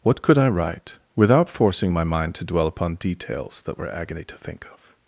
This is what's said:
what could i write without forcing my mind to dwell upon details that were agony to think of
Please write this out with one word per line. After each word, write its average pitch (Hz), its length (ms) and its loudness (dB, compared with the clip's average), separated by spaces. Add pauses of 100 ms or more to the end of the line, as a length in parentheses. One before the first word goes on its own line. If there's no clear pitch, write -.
what 123 200 2
could 147 160 4
i 135 80 4
write 85 500 -4 (180)
without 127 320 6
forcing 95 460 0
my 85 140 0
mind 82 300 -2
to - 100 -8
dwell 82 220 0
upon 85 280 -4
details - 680 -8
that - 140 -8
were - 140 -10
agony 82 320 -10
to - 140 -18
think - 340 -14
of - 240 -20 (120)